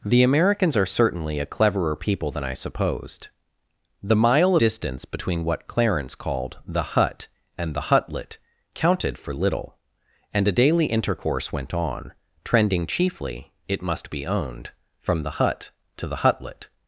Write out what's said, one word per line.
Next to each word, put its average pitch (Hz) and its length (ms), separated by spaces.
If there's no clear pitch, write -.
The 123 200
Americans 165 520
are 98 100
certainly 82 520
a 73 80
cleverer 92 500
people 80 360
than 73 120
I 64 120
supposed." - 760
The 107 140
mile 139 420
distance 80 480
between 82 380
what 80 220
Clarence 90 480
called 65 520
"the 82 280
Hut - 320
and 82 160
the 71 160
Hutlet" - 480
counted 160 420
for - 160
little, 76 460
and 101 160
a 98 60
daily 151 320
intercourse 85 680
went 67 220
on, 65 400
trending 95 400
chiefly, 67 680
it 98 140
must 85 300
be 71 160
owned, 69 420
from 82 240
the 76 180
Hut - 300
to 87 100
the 69 100
Hutlet. - 520